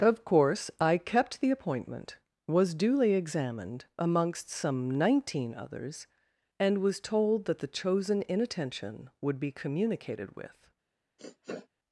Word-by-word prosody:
Of 230 Hz, +2 st, +5 dB
course, 155 Hz, 0 st, +4 dB
I 160 Hz, +1 st, +5 dB
kept 245 Hz, +11 st, 0 dB
the 270 Hz, -2 st, +3 dB
appointment, 270 Hz, -, -5 dB, 0.3 s
was 175 Hz, +3 st, +4 dB
duly 220 Hz, -, +4 dB
examined, 130 Hz, -, -3 dB
amongst 170 Hz, 0 st, 0 dB
some 130 Hz, -6 st, -2 dB
nineteen 155 Hz, -, +1 dB
others, -, -, -11 dB, 0.5 s
and 195 Hz, 0 st, +3 dB
was 195 Hz, 0 st, +1 dB
told 215 Hz, +1 st, +1 dB
that 165 Hz, -3 st, -1 dB
the 140 Hz, -, -6 dB
chosen 195 Hz, +6 st, 0 dB
inattention 140 Hz, -, -4 dB
would 140 Hz, -1 st, -2 dB
be 145 Hz, 0 st, -3 dB
communicated 165 Hz, +11 st, -4 dB
with. -, -, -17 dB
175 Hz, 120 wpm, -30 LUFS, 145-210 Hz, 0.5 s, Of